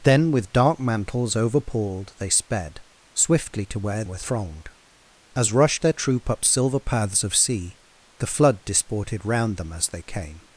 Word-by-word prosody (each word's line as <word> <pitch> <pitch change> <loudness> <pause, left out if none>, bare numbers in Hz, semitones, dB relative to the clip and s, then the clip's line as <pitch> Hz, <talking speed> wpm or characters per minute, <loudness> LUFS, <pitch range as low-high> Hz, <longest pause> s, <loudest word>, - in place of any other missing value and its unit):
Then 150 +3 +5
with 120 -9 -2
dark 140 +4 +4
mantles 115 -1 -2
overpalled 110 -5 -2
they 95 - -7
sped - - 0 0.3
Swiftly 150 -10 +2
to 105 - -8
where 105 +1 -4
were 95 0 -11
thronged. 90 -9 -7 0.7
As 120 -4 +2
rushed 145 +4 +4
their 165 -1 +3
troop 125 -4 -2
up 115 - -3
silver 135 +1 +4
paths 105 -7 0
of 100 -4 -3
sea, 95 -7 +2 0.4
The - - -4
flood 140 -10 +3
disported 105 +3 -1
round 115 -2 -1
them 80 -3 -10
as 85 +1 0
they 85 - -12
came. 80 -5 -12
110 Hz, 165 wpm, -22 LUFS, 95-130 Hz, 0.7 s, Then